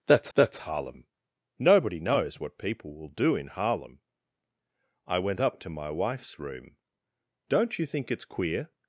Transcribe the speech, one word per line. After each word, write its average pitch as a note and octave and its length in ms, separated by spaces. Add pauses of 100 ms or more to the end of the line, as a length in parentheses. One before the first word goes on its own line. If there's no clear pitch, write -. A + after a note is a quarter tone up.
"That's - 280
that's - 240
Harlem. C2 500 (500)
Nobody B2+ 420
knows F#2 400
what - 180
people F#2+ 380
will D#2 140
do C3 260
in C#2+ 120
Harlem." E2+ 520 (1040)
I F#2 120
went F#2+ 220
up C3 220
to F#2 80
my D2+ 200
wife's G#2+ 480
room. C2+ 400 (720)
"Don't A3 320
you D#3+ 60
think C#3 260
it's - 140
queer?" F#2 440 (180)